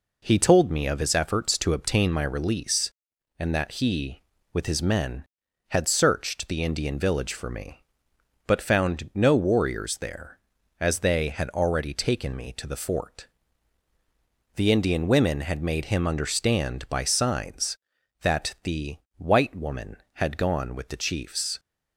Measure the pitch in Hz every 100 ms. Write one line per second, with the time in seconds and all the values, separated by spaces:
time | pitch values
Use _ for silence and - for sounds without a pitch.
0 | _ _ - 110 - 180 135 78 69 71
1 | 78 82 78 107 - - - 78 - 107
2 | 98 80 73 69 82 110 - - - _
3 | _ _ _ _ 82 80 73 - 127 82
4 | 69 - _ _ _ 87 85 73 87 107
5 | 65 64 - _ _ _ _ 92 - -
6 | 151 85 - - - 80 82 78 73 71
7 | 95 76 64 - 62 58 50 - _ _
8 | _ _ _ _ - 104 - 104 92 82
9 | 78 101 123 143 90 - 71 55 53 -
10 | - - - - _ _ _ _ 87 82
11 | 92 85 76 69 76 - 87 82 73 71
12 | - 123 71 64 60 - 73 69 - 85
13 | - - - _ _ _ _ _ _ _
14 | _ _ _ _ _ - 101 110 92 82
15 | 85 135 101 73 71 78 82 80 76 95
16 | 85 78 73 - 117 113 67 64 - 67
17 | 67 - 123 78 92 - - - _ _
18 | _ _ 90 78 - - - 80 71 71
19 | _ _ 82 110 143 90 78 65 50 -
20 | _ - 78 71 90 80 64 64 - -
21 | - 80 60 - - - _ _ _